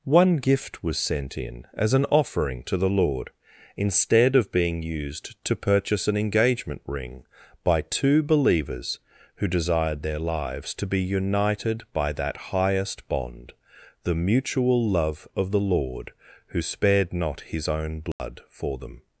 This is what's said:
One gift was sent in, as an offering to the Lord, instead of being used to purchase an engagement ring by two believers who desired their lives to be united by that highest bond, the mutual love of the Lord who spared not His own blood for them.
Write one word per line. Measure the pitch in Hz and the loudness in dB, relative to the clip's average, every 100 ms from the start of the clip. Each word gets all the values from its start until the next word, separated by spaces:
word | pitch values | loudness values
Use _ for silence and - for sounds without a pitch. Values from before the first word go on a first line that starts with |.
One | 131 160 185 165 | 6 6 6 4
gift | 127 135 - - | 2 0 0 -6
was | 82 78 | -4 -2
sent | - 76 67 - | -2 -2 -4 -6
in, | 60 60 - | -8 -10 -12
as | - 107 | -2 2
an | 135 | 2
offering | - 151 - 92 71 62 | 4 2 2 -2 -2 -4
to | - 90 | -4 0
the | 95 | 2
Lord, | 98 85 65 60 _ _ - - - | 2 2 0 -8 _ _ -20 -18 -4
instead | 101 - - 113 123 | -2 0 2 4 6
of | 131 104 | 4 2
being | 90 85 85 | 0 0 -2
used | 82 78 71 71 - - | -4 -4 -6 -8 -14 -12
to | - | -4
purchase | 113 - 101 - 104 - | -2 2 2 2 0 0
an | 104 | 0
engagement | 107 107 123 120 - 71 - | 0 2 2 0 -6 -8 -6
ring | 71 62 65 - - - - | -6 -8 -12 -18 -20 -20 -4
by | 90 82 | 2 2
two | - - 139 147 | 0 0 4 2
believers | 147 151 127 85 67 64 - - _ _ - | 4 4 4 2 0 -8 -8 -10 _ _ -20
who | _ 98 | _ 0
desired | 87 80 82 80 76 | 0 2 2 0 -2
their | 78 76 | -4 -2
lives | 82 80 67 67 - | -2 -2 -4 -6 -10
to | - 95 | -8 -2
be | 98 | -2
united | 92 95 95 101 104 104 113 113 - | 0 -2 0 0 0 0 -4 -4 -4
by | - 73 | -2 -2
that | 73 71 - - | -2 -4 -6 -4
highest | 92 95 98 98 - _ | 0 2 0 -2 -8 _
bond, | 73 62 58 60 - _ - - _ | -4 -4 -12 -18 -20 _ -20 -20 _
the | - | -2
mutual | 82 87 123 - 135 123 123 113 | 0 2 2 0 0 2 2 2
love | 92 78 73 - | 2 0 -4 -6
of | - 95 | -4 0
the | 101 | 0
Lord | 101 87 65 62 58 _ - - _ | 2 2 0 -6 -12 _ -20 -20 _
who | - | -4
spared | - - 101 101 90 | -4 0 2 4 2
not | 90 82 71 | 0 -2 -4
His | - 82 78 | -6 -6 -2
own | 78 78 80 | -2 -4 -6
blood | 80 - 60 62 - | -6 -6 -8 -12 -20
for | - 76 65 | -8 -6 -6
them. | 60 60 _ _ | -10 -16 _ _